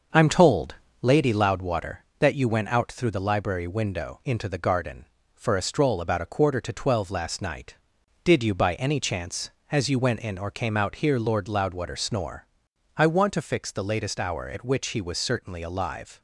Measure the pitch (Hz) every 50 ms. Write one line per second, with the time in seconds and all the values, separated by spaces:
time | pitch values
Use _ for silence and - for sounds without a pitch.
0 | _ _ - 160 160 147 - - 180 156 110 82 69 - - - _ _ _ _
1 | - 120 139 160 135 127 104 104 104 98 98 90 95 90 85 80 - - - -
2 | _ _ _ _ 151 143 123 147 131 117 110 113 101 104 120 120 - - - -
3 | 127 117 92 98 95 101 104 104 95 107 95 90 87 87 90 113 110 101 90 87
4 | 76 64 65 - _ 147 123 107 - 101 92 87 - 107 92 87 82 71 64 62
5 | - _ _ _ _ _ _ _ - 123 104 92 - - - - 143 131 107 85
6 | 85 85 90 85 82 _ - - 151 147 135 117 - - - - - 143 123 110
7 | 98 - 101 87 82 82 - - 104 87 76 60 - - - _ _ _ _ _
8 | _ _ _ _ _ 175 170 139 117 107 98 92 104 90 85 - 127 139 151 131
9 | - - 110 90 87 - - - - - _ _ _ _ - 147 - - 139 123
10 | 123 127 113 104 - 110 98 90 101 101 - - 120 113 107 107 101 95 - -
11 | - 151 139 120 110 117 110 107 95 107 104 101 98 95 85 90 87 80 71 -
12 | - - 123 104 82 64 60 - _ _ _ _ _ _ _ _ _ _ _ -
13 | 156 165 160 185 202 208 - 175 - - 123 107 - - - - 95 101 110 110
14 | 107 101 - - 107 90 85 69 64 62 - 123 - 123 135 123 - - - 117
15 | 90 87 82 - - - 123 - _ - 90 85 82 82 90 95 92 85 - -
16 | - - - _